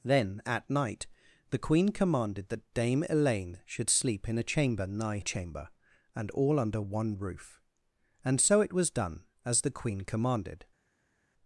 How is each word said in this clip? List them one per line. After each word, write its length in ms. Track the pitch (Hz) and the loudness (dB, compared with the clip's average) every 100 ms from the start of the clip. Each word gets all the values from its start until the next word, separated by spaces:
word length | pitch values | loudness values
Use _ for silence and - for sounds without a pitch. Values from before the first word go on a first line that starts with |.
Then, 380 | 120 139 101 101 | 4 2 2 -4
at 240 | - 117 - | -4 -4 0
night, 380 | 143 123 98 - - - _ _ | 0 0 -4 -12 -16 -20 _ _
the 80 | 135 | -6
queen 300 | - 156 202 | 4 4 4
commanded 600 | 208 185 139 107 98 95 | 2 2 2 0 -4 -6
that 240 | 110 _ | -8 _
Dame 300 | 123 120 131 - | -2 2 2 2
Elaine 520 | 156 143 107 90 90 | 2 4 2 -4 -12
should 240 | - - 110 | -12 -4 0
sleep 380 | - 135 101 113 | 2 2 -2 -2
in 100 | 113 | -2
a 60 | |
chamber 440 | 113 - 135 107 95 | 0 0 2 0 -2
nigh 320 | 101 113 104 | -2 -2 -4
chamber, 500 | 95 104 87 76 - _ _ _ _ | -4 -6 -6 -10 -12 _ _ _ _
and 160 | - 107 | -8 -6
all 280 | - 139 151 | 0 2 2
under 220 | 110 110 | 0 -2
one 380 | 101 107 110 101 | -4 -2 -2 -2
roof; 440 | 98 82 - - _ _ _ _ _ _ | -6 -8 -16 -20 _ _ _ _ _ _
and 160 | 131 131 | -2 2
so 220 | - 208 | 6 6
it 100 | 202 | 4
was 180 | 180 170 | 0 0
done 360 | - 92 78 _ _ | 0 -4 -6 _ _
as 180 | 120 120 | -2 0
the 100 | 143 | 0
queen 300 | - 120 98 | -4 -6 -4
commanded. 640 | 92 110 123 120 - - - _ _ _ _ _ _ _ | -4 -2 0 -2 -4 -14 -20 _ _ _ _ _ _ _